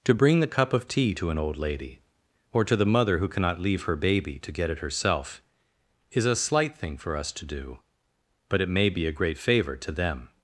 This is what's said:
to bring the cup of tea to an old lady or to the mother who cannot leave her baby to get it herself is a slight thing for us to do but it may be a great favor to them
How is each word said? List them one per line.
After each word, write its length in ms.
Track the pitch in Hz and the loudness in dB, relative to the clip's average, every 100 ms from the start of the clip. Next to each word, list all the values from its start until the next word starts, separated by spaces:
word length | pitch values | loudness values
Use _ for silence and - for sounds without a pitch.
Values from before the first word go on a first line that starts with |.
to 100 | - | 4
bring 260 | 113 139 165 | 6 6 6
the 80 | 156 | 2
cup 240 | - 131 | 0 2
of 160 | 123 - | 0 0
tea 260 | - 123 90 | 0 0 0
to 140 | 85 | -2
an 80 | 78 | 0
old 200 | 78 76 | -2 -2
lady 420 | 76 71 67 69 _ _ _ _ _ | -4 -4 -8 -16 _ _ _ _ _
or 100 | 117 | -2
to 120 | 107 110 | 2 4
the 100 | 101 | 4
mother 320 | 117 107 85 | 4 4 2
who 100 | 98 | 0
cannot 320 | - 90 87 | 0 0 0
leave 240 | 95 92 | -2 0
her 120 | - 78 | -2 0
baby 420 | 92 98 76 71 | 2 0 -2 -10
to 100 | - | -10
get 200 | 76 82 | -4 -4
it 100 | 80 | -4
herself 640 | 76 - 98 78 69 - _ _ _ _ _ _ _ | -6 -2 0 -2 -4 -18 _ _ _ _ _ _ _
is 120 | 131 | -2
a 120 | 117 117 | 0 0
slight 420 | - 151 156 - | 0 0 0 -4
thing 180 | 82 71 | -8 -6
for 220 | 87 76 | -4 -4
us 140 | 73 | -6
to 120 | - 71 | -10 -10
do 340 | 73 65 62 _ _ _ _ _ _ _ | -10 -10 -16 _ _ _ _ _ _ _
but 140 | 95 | -2
it 60 | 92 | 2
may 180 | 92 104 | 2 2
be 180 | 87 80 | 2 -4
a 60 | |
great 260 | 78 87 80 | 0 -2 0
favor 380 | - 120 80 65 | 2 2 2 -6
to 160 | - | -6
them 380 | 78 87 - - _ | -2 -2 -4 -12 _